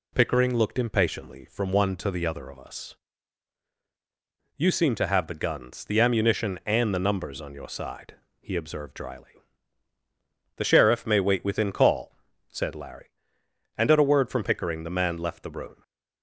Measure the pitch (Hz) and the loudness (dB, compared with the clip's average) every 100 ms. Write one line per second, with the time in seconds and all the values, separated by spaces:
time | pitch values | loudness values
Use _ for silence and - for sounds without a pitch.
0 | _ - 120 127 127 120 110 - 120 104 | _ 0 2 4 2 2 0 0 0 2
1 | 87 - 73 67 65 - 98 98 98 90 | 2 -2 -12 -16 -16 -6 2 4 4 0
2 | 104 90 82 78 67 65 - - - - | -2 -2 -2 -4 -10 -14 -14 -14 -14 -18
3 | _ _ _ _ _ _ _ _ _ _ | _ _ _ _ _ _ _ _ _ _
4 | _ _ _ _ _ - 175 - 160 107 | _ _ _ _ _ 0 0 4 2 2
5 | 90 95 85 80 87 76 64 - - 104 | 0 0 0 -4 -4 -4 -10 -16 -2 2
6 | 120 117 113 107 107 90 - 110 113 92 | 4 4 2 2 -2 -4 -2 0 2 2
7 | 95 98 78 67 73 69 67 - 69 - | 2 0 -4 -8 -10 -10 -10 -8 -8 -10
8 | - - _ _ - 90 76 78 73 - | -16 -20 _ _ -4 -4 -4 -8 -8 -10
9 | 65 65 - _ _ _ _ _ _ _ | -10 -10 -18 _ _ _ _ _ _ _
10 | _ _ _ _ _ - 104 160 110 117 | _ _ _ _ _ -6 2 6 6 2
11 | 113 107 95 98 101 98 104 - 127 69 | 2 2 4 2 0 -2 -2 4 4 4
12 | 60 _ _ _ _ - 85 76 71 60 | -6 _ _ _ _ -6 -6 -6 -12 -14
13 | - _ _ _ _ _ _ - 117 151 | -20 _ _ _ _ _ _ -4 2 4
14 | 143 143 131 123 104 - 90 80 82 90 | 4 2 2 -2 -2 -2 -2 -4 -4 0
15 | 90 85 85 - 82 76 65 - _ _ | 0 -2 -4 -6 -10 -10 -12 -14 _ _
16 | _ _ | _ _